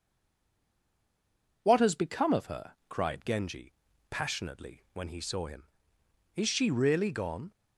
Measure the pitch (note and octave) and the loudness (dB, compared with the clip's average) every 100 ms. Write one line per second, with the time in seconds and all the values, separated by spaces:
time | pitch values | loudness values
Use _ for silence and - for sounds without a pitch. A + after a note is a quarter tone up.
0 | _ _ _ _ _ _ _ _ _ _ | _ _ _ _ _ _ _ _ _ _
1 | _ _ _ _ _ _ G3+ A#3 A3+ - | _ _ _ _ _ _ 4 6 6 2
2 | E3 - D#4 F3+ - C2+ - - _ - | -4 0 2 2 0 -10 -10 -20 _ -2
3 | E2+ C#2 - A2+ F#2 C2 B1 _ _ _ | -2 -2 -2 -2 -2 -8 -16 _ _ _
4 | _ - D3+ - E2+ C2+ C2+ C2 _ F#2 | _ -6 -4 -4 -8 -10 -14 -16 _ -10
5 | F2+ E2+ - F#2+ D#2 C2+ - _ _ _ | -8 -8 -6 -6 -6 -10 -18 _ _ _
6 | _ _ _ - A3 - B3 A#2+ C3+ D#3+ | _ _ _ -2 0 2 2 4 4 4
7 | G#3 A#2+ F#2 E2 F3 _ _ | 0 -2 -4 -6 -10 _ _